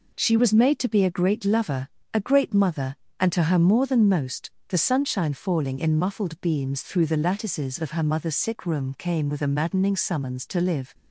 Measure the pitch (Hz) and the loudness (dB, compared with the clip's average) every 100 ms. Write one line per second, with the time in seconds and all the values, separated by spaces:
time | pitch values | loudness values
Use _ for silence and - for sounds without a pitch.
0 | _ - - 226 233 214 254 294 233 208 | _ -6 0 2 4 4 4 2 0 2
1 | 190 175 180 208 196 220 214 131 135 - | 2 2 0 0 0 0 0 -4 -6 -14
2 | _ 220 - 277 269 202 196 151 135 - | _ -4 2 2 4 2 2 0 -6 -6
3 | - _ 185 175 160 180 175 226 262 247 | -18 _ 0 2 2 4 4 4 2 2
4 | 208 180 127 - - - - 175 - 262 | 4 2 -2 -8 -14 -20 -6 -4 0 0
5 | 285 208 160 143 - 170 135 131 160 156 | 0 -2 -2 -2 -2 -2 -2 -2 0 2
6 | 185 - 185 - 170 151 135 139 - 185 | 0 -2 -6 -4 -2 -2 -2 -4 -4 -2
7 | 156 156 165 196 196 - 135 - 151 165 | 0 0 0 -2 -6 -4 -6 -6 -6 -2
8 | 151 156 160 - - 220 175 151 135 135 | 0 0 -2 -4 -6 -6 -4 -2 -4 -6
9 | 175 165 147 143 143 143 165 185 196 196 | -4 -2 -2 -2 -2 0 0 0 0 -2
10 | - 160 131 127 - 175 180 151 131 - | -2 -4 -4 -8 -6 -2 0 -2 -6 -16
11 | _ | _